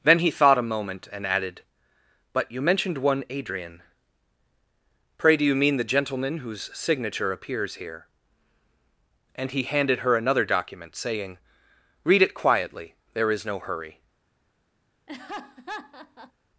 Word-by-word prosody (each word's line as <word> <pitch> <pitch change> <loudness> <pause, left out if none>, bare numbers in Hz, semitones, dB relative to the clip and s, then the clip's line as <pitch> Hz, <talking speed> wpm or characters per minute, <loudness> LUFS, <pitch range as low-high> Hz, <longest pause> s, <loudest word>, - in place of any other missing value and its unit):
Then 165 +4 +8
he 170 -1 +3
thought 140 -2 +7
a 125 - 0
moment 105 -4 -6
and 100 -1 -8
added, 95 -1 -1 0.7
"But - - -1
you 130 +2 -6
mentioned 180 +1 +1
one 135 0 +1
Adrian. 95 -10 -8 1.3
Pray 160 -1 +6
do 150 - +1
you 140 -1 +3
mean 140 +1 +3
the 120 - 0
gentleman 135 +4 -1
whose 115 -8 -9
signature 125 - -1
appears 95 - -5
here?" - - -12 1.3
and 130 0 -6
he 135 -1 -1
handed 140 -1 +1
her 125 -1 +3
another 125 +4 +2
document, 85 -2 -3
saying, 100 -6 -5 0.7
"Read 195 +1 +6
it 190 - +6
quietly, 85 - 0 0.2
there 110 -1 +1
is 105 0 -3
no 100 -2 -5
hurry. 80 -3 -9
125 Hz, 130 wpm, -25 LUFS, 100-140 Hz, 1.3 s, Then